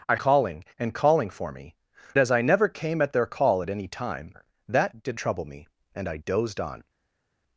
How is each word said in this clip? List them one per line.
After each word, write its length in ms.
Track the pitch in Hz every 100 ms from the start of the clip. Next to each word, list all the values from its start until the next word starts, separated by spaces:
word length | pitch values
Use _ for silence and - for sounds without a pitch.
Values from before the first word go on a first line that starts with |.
| -
I 60 |
calling 500 | 113 135 143 107 78 - _
and 160 | 120
calling 340 | - 143 160 104
for 240 | - 85
me, 220 | 65 69 _ _ _ - 135
as 140 | 123
I 100 | 120
never 260 | 123 196 202
came 320 | - 160 165
at 120 | 143
their 160 | 127 117
call 340 | - 135 95
at 80 | 85
any 200 | 101 95
time, 460 | - 120 71 82 - _ _ -
that 320 | 120 190 113
did 180 | 131 117
trouble 260 | 120 92
me 240 | 73 71 82 _ _
and 140 | - 92
I 80 | 78
dozed 420 | - 95 117 98
on. 260 | 82 58 _ _ _ _ _ _ _